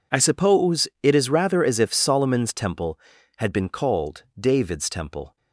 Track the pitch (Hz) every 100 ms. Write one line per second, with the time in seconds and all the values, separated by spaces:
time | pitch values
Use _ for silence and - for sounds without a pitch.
0 | _ 139 147 143 196 196 180 165 - _
1 | 143 143 127 156 185 180 156 113 107 -
2 | - 139 135 123 117 - 101 82 85 78
3 | _ _ _ - 110 98 95 - 139 92
4 | 76 - _ - 120 135 90 80 - -
5 | 78 73 - _ _